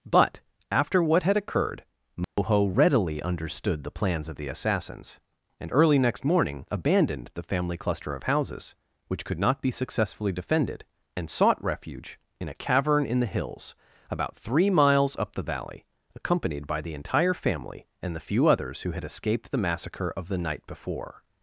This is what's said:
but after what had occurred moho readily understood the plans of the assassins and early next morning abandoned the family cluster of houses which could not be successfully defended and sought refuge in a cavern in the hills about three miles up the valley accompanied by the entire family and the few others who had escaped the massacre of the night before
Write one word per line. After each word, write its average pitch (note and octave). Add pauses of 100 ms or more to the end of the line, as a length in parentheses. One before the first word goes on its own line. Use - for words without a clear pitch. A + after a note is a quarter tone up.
but - (300)
after D3
what D#3+
had G3
occurred F#2 (340)
moho G2+
readily G2
understood E2
the C#2+
plans E2
of D2+
the D2
assassins F2+ (400)
and -
early D3
next B2+
morning G2+
abandoned F2+
the F2
family F2
cluster D#2+
of C2+
houses C3 (340)
which -
could E2+
not G#2
be B2+
successfully G#2+
defended F2+ (320)
and E2
sought -
refuge D2+ (200)
in E2+
a C#2+
cavern C#3+
in B2
the B2
hills C#2 (360)
about D#2
three E3
miles C#3+
up -
the F2
valley A#1+ (300)
accompanied D2+
by D#2
the D#2
entire D#3
family B1 (140)
and F2
the E2
few A#2+
others D#2+
who F2
had D#2
escaped -
the C#3
massacre F2
of F2+
the F#2+
night D#2+
before - (200)